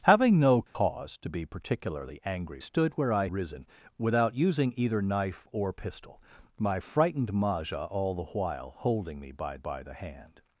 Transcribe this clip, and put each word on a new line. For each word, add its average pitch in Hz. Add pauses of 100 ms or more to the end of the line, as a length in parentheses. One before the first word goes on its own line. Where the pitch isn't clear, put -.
Having 214
no 131
cause 76
to -
be 82
particularly 73
angry 87
stood 160
where 135
I 101
risen, 80 (320)
without 113
using 143
either 110
knife 98
or 101
pistol, - (360)
my 98
frightened 143
maja 87
all 95
the 87
while 73
holding 95
me 69
by 71
by 69
the 69
hand. 76 (200)